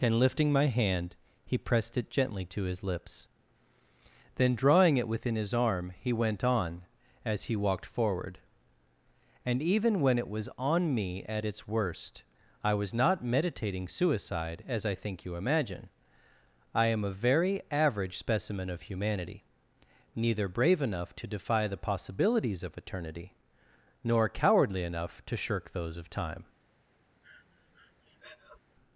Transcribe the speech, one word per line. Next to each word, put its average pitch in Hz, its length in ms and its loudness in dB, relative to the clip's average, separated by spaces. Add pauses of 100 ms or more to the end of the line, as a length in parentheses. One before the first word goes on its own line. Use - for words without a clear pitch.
And 113 160 4
lifting 147 320 4
my 143 140 4
hand, 98 480 0 (320)
he 123 140 -2
pressed - 360 0
it 120 140 -2
gently 101 360 -2
to 98 180 -4
his 90 200 -4
lips. - 440 -6 (1080)
Then 127 180 4
drawing 147 420 6
it 110 100 0
within 113 280 -2
his 107 180 -2
arm, 101 460 0
he 123 120 -2
went 110 320 0
on, 92 380 0 (420)
as 107 200 -2
he 117 120 -2
walked 101 300 0
forward, 92 540 -2 (1040)
"And 127 160 0
even 202 400 2
when 127 160 4
it 120 100 -2
was 107 300 -4
on 156 380 2
me 95 300 -2
at 110 200 -4
its - 220 -6
worst, 104 560 -2 (400)
I 107 100 2
was 104 220 -2
not 147 280 2
meditating 117 640 -2
suicide, 90 800 -2
as 113 200 -2
I 101 80 0
think 95 280 -8
you 87 120 -4
imagine. 110 540 -2 (840)
I 113 140 4
am 110 160 0
a 101 80 0
very 143 580 2
average 117 480 0
specimen 101 540 -2
of 87 120 -6
humanity, 98 600 -4 (720)
neither 110 320 2
brave 143 340 2
enough 92 360 -2
to - 100 -8
defy 107 400 0
the 98 100 -2
possibilities 107 840 0
of 85 120 -8
eternity 85 580 -8 (720)
nor 117 240 2
cowardly 131 560 2
enough 85 440 -4
to 117 100 -4
shirk - 320 -4
those 82 260 -4
of 82 140 -12
time. 82 340 -6 (2500)